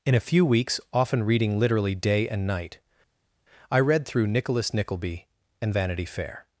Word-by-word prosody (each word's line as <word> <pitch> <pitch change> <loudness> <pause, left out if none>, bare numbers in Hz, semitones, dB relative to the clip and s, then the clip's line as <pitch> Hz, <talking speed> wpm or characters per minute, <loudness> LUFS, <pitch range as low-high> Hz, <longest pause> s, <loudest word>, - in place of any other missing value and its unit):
In 135 - +3
a - - +5
few 170 - +3
weeks, 120 -6 +2
often 125 0 +1
reading 110 -1 +1
literally 110 -4 +2
day 105 +3 +1
and 100 -3 -4
night, 90 -4 -5 0.9
I 130 - +5
read 150 +1 +3
through 115 -4 0
Nicholas 120 -1 -1
Nickleby 90 -5 -5 0.3
and 105 -2 -2
Vanity 90 -3 -2
Fair. - - -9
110 Hz, 165 wpm, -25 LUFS, 100-125 Hz, 0.9 s, a